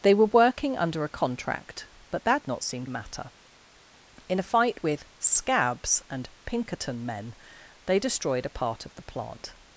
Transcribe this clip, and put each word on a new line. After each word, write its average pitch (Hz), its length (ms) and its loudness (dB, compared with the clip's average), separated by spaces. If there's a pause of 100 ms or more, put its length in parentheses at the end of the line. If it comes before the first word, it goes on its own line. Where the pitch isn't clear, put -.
They 202 140 6
were 214 220 6
working 254 400 4
under 165 260 -2
a 147 120 -6
contract - 720 -6 (220)
but - 160 -6
that 262 200 2
not - 180 -4
seem 127 260 -6
matter. 123 420 -10 (960)
In 190 120 0
a 185 80 -6
fight 240 340 2
with 151 240 -2 (120)
"scabs" - 920 2
and 131 180 -6 (160)
Pinkerton 143 640 -4
men 113 280 -8 (520)
they 190 120 4
destroyed 147 460 -2
a 131 100 -6
part 117 300 -4
of - 120 -16
the - 60 -18
plant. - 520 -12 (220)